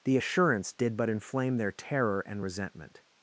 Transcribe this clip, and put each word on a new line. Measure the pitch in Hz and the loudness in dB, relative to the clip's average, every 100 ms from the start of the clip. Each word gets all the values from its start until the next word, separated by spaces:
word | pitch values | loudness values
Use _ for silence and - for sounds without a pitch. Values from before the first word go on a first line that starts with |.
The | - 131 | 4 2
assurance | - - 175 110 92 | 2 4 4 4 -2
did | - 120 110 | -2 -2 0
but | 113 | 0
inflame | 107 - 131 127 123 | 0 -2 -2 0 0
their | 104 | -2
terror | - - 143 113 98 | -4 -4 0 2 0
and | - 104 | -4 -6
resentment. | 95 92 95 - 71 - _ _ | -6 -6 -8 -8 -18 -20 _ _